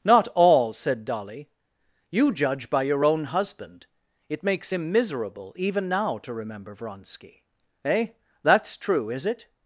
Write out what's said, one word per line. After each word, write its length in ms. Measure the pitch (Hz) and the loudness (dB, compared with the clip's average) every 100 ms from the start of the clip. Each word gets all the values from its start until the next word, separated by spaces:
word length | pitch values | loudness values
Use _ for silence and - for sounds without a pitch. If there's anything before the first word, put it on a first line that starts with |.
"Not 240 | 196 233 196 | 6 4 4
all," 440 | 180 175 147 117 | 6 6 6 4
said 320 | 107 151 120 | -2 -2 -2
Dolly. 440 | 110 117 101 120 147 _ _ _ _ _ _ | -4 -6 -8 -14 -18 _ _ _ _ _ _
"You 220 | 196 285 | 0 0
judge 380 | 151 143 135 - | 2 -2 -2 -2
by 140 | 139 | -2
your 220 | 135 143 | 0 2
own 220 | 147 156 | 2 2
husband. 600 | 143 170 202 - 127 90 - _ _ _ _ | -2 -2 -2 -8 -16 -18 -20 _ _ _ _
It 140 | 151 | -4
makes 300 | 196 185 - | -2 -2 -2
him 200 | 180 160 | -2 0
miserable 600 | 208 240 135 104 101 95 | 0 0 -4 -6 -8 -16
even 340 | - 190 196 185 | -6 -2 -2 -2
now 300 | 185 208 110 | -2 -2 -4
to 140 | - | -8
remember 420 | 113 110 107 98 | -8 -8 -12 -14
Vronsky. 680 | 101 113 98 90 - 90 _ _ _ _ _ | -12 -12 -12 -10 -12 -12 _ _ _ _ _
Eh? 260 | 135 196 226 _ _ _ | -2 0 -2 _ _ _
that's 340 | 147 202 - - | 4 4 2 -6
true, 320 | - 170 107 | 0 0 0
is 160 | 127 | -4
it?" 220 | 165 240 - _ | -4 -4 -10 _